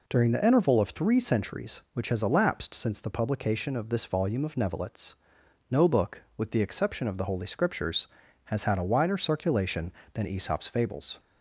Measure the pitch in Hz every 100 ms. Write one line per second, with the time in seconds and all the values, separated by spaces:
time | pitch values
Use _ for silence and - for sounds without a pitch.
0 | _ 127 120 117 226 254 160 117 101 -
1 | 175 247 - 117 - - 113 - _ 135
2 | 113 113 104 156 196 - - - 117 104
3 | 110 - 117 139 110 110 - 131 110 117
4 | - 92 98 120 151 139 98 85 90 -
5 | - - _ _ _ _ _ 131 170 123
6 | 87 - _ - 110 117 101 - 202 -
7 | 117 95 92 92 90 - - - 82 82
8 | - _ _ _ - 107 - 95 90 123
9 | 170 196 - 156 170 120 95 - 85 -
10 | - - 98 95 - 78 - 120 117 71
11 | - - _ _